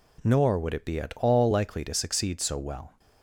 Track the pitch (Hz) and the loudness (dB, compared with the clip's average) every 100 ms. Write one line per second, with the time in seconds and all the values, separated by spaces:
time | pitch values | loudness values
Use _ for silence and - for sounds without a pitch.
0 | _ - 113 131 139 92 80 78 - 80 | _ -4 2 4 4 2 -2 -4 -4 -6
1 | 71 - 120 123 120 104 104 92 - - | -6 -2 2 4 4 2 0 -6 -6 -6
2 | - - 98 87 - 71 69 67 - _ | -4 -4 -4 -4 -4 -4 -6 -10 -14 _
3 | _ _ | _ _